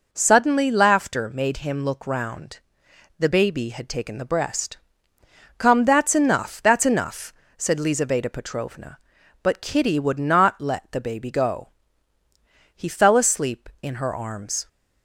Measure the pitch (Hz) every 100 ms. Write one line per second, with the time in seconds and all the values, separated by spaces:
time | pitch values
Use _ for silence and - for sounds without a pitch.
0 | _ - - 226 294 277 269 220 202 196
1 | - 123 110 131 135 139 147 139 139 135
2 | - 131 117 - - - _ _ _ _
3 | _ _ 160 180 202 151 117 120 123 131
4 | 113 110 127 165 143 - - - _ _
5 | _ _ _ _ _ _ 233 240 240 277
6 | 294 311 285 170 - - 208 233 269 208
7 | 80 - - _ _ _ - 151 156 147
8 | 135 127 120 - - 117 117 - - -
9 | _ _ _ _ 185 - - 294 254 151
10 | 139 135 143 170 190 - 143 131 _ 131
11 | 120 113 123 139 127 92 - _ _ _
12 | _ _ _ _ _ _ _ _ 170 -
13 | 202 233 233 - 139 117 - _ 143 120
14 | 127 - 110 107 101 - - _ _ _